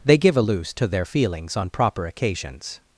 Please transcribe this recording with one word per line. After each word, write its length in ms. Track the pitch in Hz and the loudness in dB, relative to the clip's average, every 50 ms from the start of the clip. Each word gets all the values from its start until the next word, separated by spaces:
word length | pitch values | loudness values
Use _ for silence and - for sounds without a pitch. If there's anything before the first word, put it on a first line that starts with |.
| - | 6
They 140 | 139 151 | 6 4
give 180 | 156 165 190 156 | 6 6 4 4
a 60 | 131 | 4
loose 340 | 110 107 107 90 82 - - | 2 2 0 -2 -4 -8 -4
to 120 | - 127 | -2 -2
their 180 | 98 95 92 | 0 0 -2
feelings 560 | 90 - - 147 127 98 87 80 82 82 - | -2 -2 0 0 0 0 0 -6 -8 -6 -4
on 140 | 107 95 90 | -4 -4 -4
proper 380 | - - 123 107 _ - 87 82 | 0 0 0 0 _ -2 -8 -8
occasions. 720 | - - 131 110 90 - - 69 67 - - - - - _ _ _ | -6 -4 -4 -2 -2 -4 -8 -12 -12 -14 -14 -16 -16 -16 _ _ _